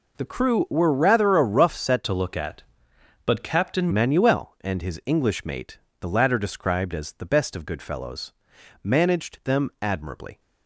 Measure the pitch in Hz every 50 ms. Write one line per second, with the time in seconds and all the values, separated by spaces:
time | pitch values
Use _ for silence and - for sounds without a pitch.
0 | _ _ _ - 127 - - - 247 254 240 220 - - 131 156 170 165 139 131
1 | 151 185 226 220 208 202 196 170 135 107 98 123 165 170 - - - - 127 123
2 | - - 98 92 90 90 - 85 76 76 - - - _ _ _ _ _ _ _
3 | _ _ _ _ _ - 117 107 - - - 165 190 - - 185 180 175 98 104
4 | 113 127 143 170 220 240 160 87 - - _ _ - 95 95 90 78 92 82 -
5 | _ - 151 165 135 110 92 - - 80 69 64 64 - - _ _ _ _ _
6 | - 87 87 110 127 131 127 110 101 95 - - - 92 90 92 95 92 87 78
7 | 76 - _ _ - 87 - 151 143 - - 85 76 - 85 71 - - 78 64
8 | 65 62 62 - - - _ _ _ _ _ - - - - _ - 98 120 151
9 | 175 180 180 170 - - - _ _ 127 131 139 143 123 _ _ 104 104 98 80
10 | 76 76 62 _ - - - _ _ _ _ _ _